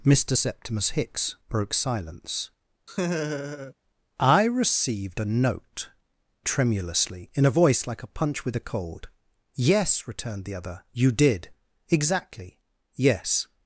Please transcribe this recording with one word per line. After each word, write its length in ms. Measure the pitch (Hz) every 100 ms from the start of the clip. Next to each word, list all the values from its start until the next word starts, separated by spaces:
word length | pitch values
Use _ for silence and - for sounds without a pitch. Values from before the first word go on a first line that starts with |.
Mister 320 | 135 139 -
Septimus 580 | 131 123 - - 107 -
Hicks 440 | - 117 - - - _
broke 240 | 110 101
silence." 760 | - 131 117 82 87 - - - _ _ _ - - 175 170 151 147 143 147 135 _ _ _ _ -
I 240 | 131 165
received 760 | 226 247 240 - - 104 98 -
a 60 |
note" 680 | 104 113 131 98 _ - - _ _ _ _ _
tremulously, 920 | - - 123 104 87 80 - 92 92
in 100 | -
a 140 | 139 139
voice 300 | 170 123 -
like 160 | 117
a 80 | -
Punch 320 | - 151 143
with 100 | 131
a 60 | 117
cold." 480 | - 107 85 82 - _ _ _ _ -
Yes," 500 | 123 208 185 - -
returned 380 | - 120 101
the 100 | 95
other," 300 | 95 90 87 _
you 180 | 120 131
did." 400 | 113 147 95 - _ _ _ _
Exactly." 720 | 160 151 185 - - 90 _ _ _ _
Yes." 540 | - 131 104 - - - _